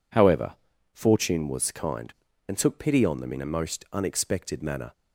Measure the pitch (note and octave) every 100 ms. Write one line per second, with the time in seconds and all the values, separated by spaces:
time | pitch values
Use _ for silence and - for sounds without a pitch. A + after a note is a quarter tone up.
0 | _ A#2 G2 C#2+ G1+ - _ _ _ -
1 | A2+ A2 - E2+ D2+ B1+ - - E2 A1+
2 | A#1 _ _ _ - G2 D3 - D3+ C#3
3 | G2+ C2+ B1+ C2 C#2 E2 E2 - - G2+
4 | F#2+ - - F#2+ - D2 D2 C#2 A#1+ _
5 | _